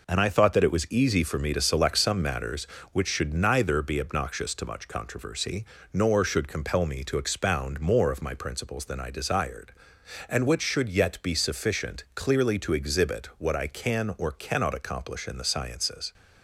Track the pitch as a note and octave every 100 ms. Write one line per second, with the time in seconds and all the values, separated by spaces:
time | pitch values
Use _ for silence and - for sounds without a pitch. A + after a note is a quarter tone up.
0 | - F2+ G2+ G#2 G#2 G2+ F2 D#2+ - A2+
1 | C3+ F#2 D#2+ D2+ D2+ C#2+ - D#2+ D#2 -
2 | - G#2 D2 A#1+ A1+ C#2+ - - - F#2
3 | F#2+ - D2+ D#2+ G#2 C3 F#2 D2 D2+ D2
4 | C#2 D2+ C2 - - - - G#1+ - -
5 | A1+ - - - - G2 A2 - - F2+
6 | A2 G#2 F#2 - C#2+ - D2 F2+ E2 C2+
7 | C2+ D2 - - G2 D#2 C2 C#2 D#2+ A#2+
8 | D#2+ B1+ C#2+ B1+ - B1+ - C2 - C2
9 | B1+ C2 - F#2 C2+ A1+ - - - -
10 | - - - B2 B2+ E3 - D3 A#2 F#2
11 | F2+ - F2+ E2 - - A2 G2+ A#1 G1+
12 | - - - C3+ B2 G#2 - D2+ C#2+ D#2
13 | D2+ A1 - - D#2 C#2+ D2 - B2 A2+
14 | G#2+ E2+ E2 - - - D#2+ C2+ - C2
15 | - - - B1+ B1+ D2 B1 A#1 - -
16 | - _ - _